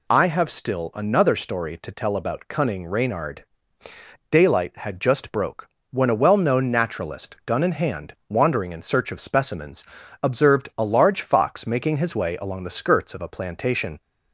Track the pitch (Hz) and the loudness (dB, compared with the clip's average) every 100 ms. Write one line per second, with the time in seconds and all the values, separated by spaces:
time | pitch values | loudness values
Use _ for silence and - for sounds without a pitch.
0 | _ 123 175 156 160 - - 92 82 104 | _ 4 4 2 -2 -2 -4 -4 -6 -6
1 | 104 127 185 110 - 95 80 85 - - | 0 2 4 2 -4 -6 -6 -8 -12 -4
2 | 110 101 87 76 - - 131 95 85 101 | -4 -2 -4 -8 -6 -2 -2 -2 -4 -2
3 | 127 90 76 73 _ _ _ _ - - | -2 -4 -8 -10 _ _ _ _ -20 -20
4 | - - _ 156 180 101 90 - 107 87 | -20 -20 _ 4 6 4 0 -8 -10 -2
5 | 123 135 - 110 90 - - _ _ 123 | 0 0 -2 -4 -4 -6 -20 _ _ 0
6 | 131 110 151 202 160 131 131 120 117 - | 2 4 4 6 4 2 2 0 0 -4
7 | 80 67 - - - 120 180 151 165 80 | -8 -8 -14 -14 -2 0 0 0 -4 -4
8 | 76 - _ 107 156 127 90 85 - 131 | -12 -20 _ 2 2 2 -4 -8 -2 -2
9 | - 87 - 135 135 85 73 73 - - | -2 -10 0 0 0 -8 -10 -14 -18 -20
10 | - - 143 123 147 139 - - 107 113 | -20 -4 -4 4 4 4 0 -4 0 4
11 | 175 196 - 113 71 - - 120 156 151 | 4 2 2 2 2 -4 -4 -2 -2 -2
12 | 170 107 85 87 98 95 90 - - 127 | -2 -2 -2 -4 -6 -6 -6 -6 2 2
13 | - 90 85 - 92 87 123 120 95 73 | 2 -10 -10 -8 -8 -4 -2 -2 -4 -10
14 | _ _ _ | _ _ _